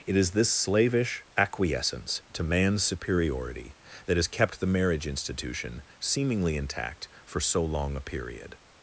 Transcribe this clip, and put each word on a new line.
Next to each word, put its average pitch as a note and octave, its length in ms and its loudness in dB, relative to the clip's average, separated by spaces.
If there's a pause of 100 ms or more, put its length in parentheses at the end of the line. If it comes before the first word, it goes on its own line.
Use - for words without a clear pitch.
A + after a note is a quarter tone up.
It F#2+ 100 0
is F#2 160 4
this G#2+ 180 4
slavish A#2+ 720 2 (140)
acquiescence D2 920 0
to - 120 -4
man's F#2+ 400 2
superiority C#2 920 -2 (300)
that F2 120 2
has E2+ 100 2
kept - 340 0
the F#2+ 60 0
marriage F#2 380 2
institution B1+ 800 -6 (160)
seemingly G#2+ 560 0
intact C2+ 540 -6 (160)
for - 140 -6
so - 260 2
long D2 320 -2
a C2+ 40 -6
period. A#1+ 560 -10 (260)